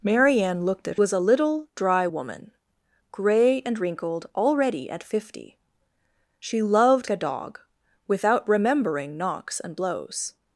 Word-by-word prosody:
Marianne 210 -6 +3
looked 190 0 -3
at 210 - 0
was 205 -1 +2
a 190 - +2
little, 305 +10 +2
dry 185 -2 +2
woman, 175 +5 -7 0.6
gray 230 +6 +3
and 235 -2 -4
wrinkled 170 -2 -5
already 270 - +1
at 165 0 -9
fifty. 215 -1 -7 0.8
She 225 -2 -3
loved 240 +5 +4
a 205 - 0
dog, - - -6 0.5
without 210 +3 +1
remembering 210 - +1
knocks 185 +2 -5
and 165 - -12
blows. 180 0 -5
210 Hz, 130 wpm, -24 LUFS, 180-245 Hz, 0.8 s, loved